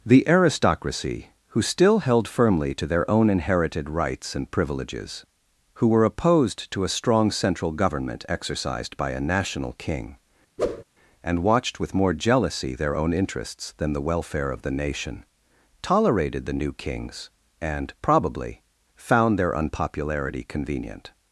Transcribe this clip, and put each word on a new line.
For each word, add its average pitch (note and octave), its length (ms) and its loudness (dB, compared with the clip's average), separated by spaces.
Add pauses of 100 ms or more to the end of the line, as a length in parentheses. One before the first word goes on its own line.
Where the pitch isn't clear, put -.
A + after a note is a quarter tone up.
The B2 240 8
aristocracy, F2+ 1000 2 (200)
who A2+ 120 0
still G3+ 380 4
held A#2+ 280 2
firmly E2 460 2
to D#2+ 140 -4
their E2+ 220 0
own A2 200 6
inherited E2+ 580 0
rights D2 480 -4
and C2+ 140 -4
privileges, C2+ 760 -4 (460)
who - 140 2
were A2+ 160 6
opposed C#3+ 680 2
to G2 120 -2
a F2 60 -2
strong A2 400 2
central F#2 420 -2
government C#2+ 560 -2
exercised C#2 720 -6
by C#2 140 -2
a C2 100 -4
national D2 520 -2
king, C2+ 440 -6 (1080)
and E2+ 180 0
watched A2 380 0
with E2 140 -4
more F#2+ 180 2
jealousy F2 640 0
their D2 200 -2
own D#2+ 200 0
interests - 640 -6
than D#2 160 -2
the C#2+ 60 -2
welfare D2+ 500 -2
of B1 100 -8
the C#2 100 -6
nation, C2+ 540 -4 (560)
tolerated F#2 640 0
the C#2 80 -4
new C#2+ 200 -2
kings, - 580 -10 (280)
and, D2 440 -6
probably, C2+ 580 -2 (340)
found A2+ 440 2
their F2 140 2
unpopularity D2 880 -4
convenient. B1+ 720 -8 (180)